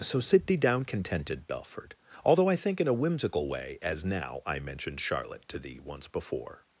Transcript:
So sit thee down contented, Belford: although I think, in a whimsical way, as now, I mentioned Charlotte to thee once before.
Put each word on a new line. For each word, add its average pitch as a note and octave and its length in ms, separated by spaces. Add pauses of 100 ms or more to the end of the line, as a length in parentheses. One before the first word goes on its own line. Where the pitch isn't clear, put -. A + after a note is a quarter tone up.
So - 180
sit - 280
thee F#3+ 100
down C3 280
contented, D#2+ 600
Belford: - 480 (320)
although F3+ 240
I F#3 60
think, F#3+ 260
in E3 60
a C3 60
whimsical A#2+ 540
way, C2+ 360
as D#2+ 200
now, D#2 440
I D2+ 100
mentioned C#2 420
Charlotte - 500
to F2+ 100
thee C2+ 200
once C#2 280
before. - 580 (140)